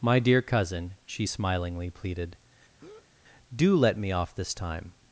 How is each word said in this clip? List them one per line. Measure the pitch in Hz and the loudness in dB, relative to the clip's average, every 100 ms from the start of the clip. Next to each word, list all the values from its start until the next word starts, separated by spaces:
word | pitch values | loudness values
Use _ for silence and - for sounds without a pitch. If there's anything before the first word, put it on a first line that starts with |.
"My | 120 127 | 4 4
dear | 123 127 | 6 4
cousin," | - 117 90 87 87 92 | 4 0 0 -4 -8 -12
she | - - | -14 -6
smilingly | 104 - 95 92 87 87 90 | -4 -2 0 0 -2 -6 -8
pleaded, | - 92 87 87 90 _ _ _ _ 339 427 _ _ _ - _ 120 | -8 -8 -6 -8 -10 _ _ _ _ -20 -20 _ _ _ -20 _ 2
"do | 180 185 | 4 6
let | 117 101 | 4 2
me | 98 | -2
off | 90 87 | -2 -2
this | - 92 - | -6 -8 -6
time!" | 90 82 90 _ _ | -6 -8 -12 _ _